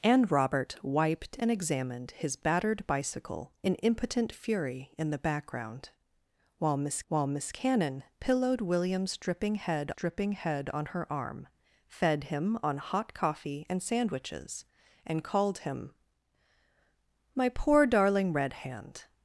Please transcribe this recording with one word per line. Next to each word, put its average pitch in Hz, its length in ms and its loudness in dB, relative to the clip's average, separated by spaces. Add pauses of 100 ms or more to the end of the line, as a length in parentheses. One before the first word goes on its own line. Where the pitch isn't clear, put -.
And 233 280 6
Robert 135 500 2
wiped 156 580 0
and 226 120 0
examined 131 600 -2
his - 240 -4
battered 196 500 0
bicycle - 640 -4 (100)
in 180 140 2
impotent 233 540 0
fury 135 680 -4
in 156 140 -2
the 143 80 -2
background 131 720 -4 (680)
while 151 180 2
Miss 143 320 -2
while 151 180 2
Miss 143 260 -4
Cannon 165 520 0 (160)
pillowed 254 400 2
William's 185 560 0
dripping 208 400 -2
head 151 360 -2
dripping 202 420 -2
head 147 400 -2
on 151 120 -4
her - 260 -6
arm, 135 360 -6 (400)
fed 151 360 2
him 180 380 -2
on 143 160 0
hot - 360 -4
coffee 147 560 -4
and 185 120 -2
sandwiches - 840 -4 (420)
and 160 180 -2
called 202 360 2
him 135 340 -8 (1400)
"My 254 140 2
poor 294 380 6
darling 196 460 4
Red 139 220 0
Hand!" - 520 -10 (200)